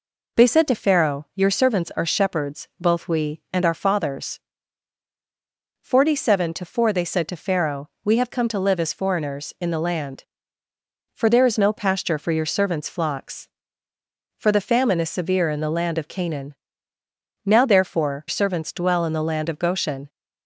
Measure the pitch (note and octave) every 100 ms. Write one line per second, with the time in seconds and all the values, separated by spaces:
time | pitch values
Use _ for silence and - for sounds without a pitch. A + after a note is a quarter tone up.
0 | _ _ _ - A#3+ D#4 D#4+ A3+ - F#3
1 | D#3 C#3+ - - F#3+ - B3+ G#3+ E3+ -
2 | E3+ - G3 D#3+ C#3+ D3 - _ E3+ E3+
3 | - D#3+ D3+ D3+ _ F#3 F3 E3 G3 G3+
4 | D#3 C#3 - - _ _ _ _ _ _
5 | _ _ _ _ _ _ _ _ _ B3+
6 | C#4+ D4 - F#3+ E3+ E3 F3+ - A#3 F3+
7 | F3 F#3 E3 F3 - F#3 D#3 C#3+ D3 _
8 | G#3 A3+ B3 - A#3+ G3+ F#3+ F3+ E3 -
9 | F#3+ F3+ D3 C#3 - - E3+ E3 E3+ E3+
10 | C#3 C3 _ _ _ _ _ _ _ _
11 | _ _ A3+ A#3 B3+ G#3+ G3+ G#3+ G3+ F#3+
12 | - D3+ - D#3+ D#3 - G3+ D#3+ - -
13 | D#3+ C#3 - - - _ _ _ _ _
14 | _ _ _ _ A3 G3+ - A#3+ C4 E3+
15 | E3 - E3+ F#3 E3 D3+ D#3 E3 E3+ E3
16 | - - F3 D3 C3+ - _ _ _ _
17 | _ _ _ _ G3 A3 B3+ G3 F#3+ E3+
18 | D3+ C#3 - - G3+ F3 D3+ - F3 F3
19 | E3 D#3 D#3+ D#3 D#3 D3+ F3 F#3 - C#3
20 | D3 _ _ _